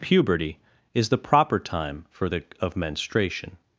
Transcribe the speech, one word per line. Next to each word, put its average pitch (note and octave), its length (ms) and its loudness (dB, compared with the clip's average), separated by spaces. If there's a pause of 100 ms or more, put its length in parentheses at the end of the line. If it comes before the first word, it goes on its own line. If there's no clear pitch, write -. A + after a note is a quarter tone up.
Puberty F2+ 560 2 (380)
is A2+ 140 0
the B2+ 80 2
proper D3 420 2
time D2+ 500 -6
for - 200 -4
the F2 160 -4 (180)
of F#2 160 -2
menstruation. F2+ 840 -4 (220)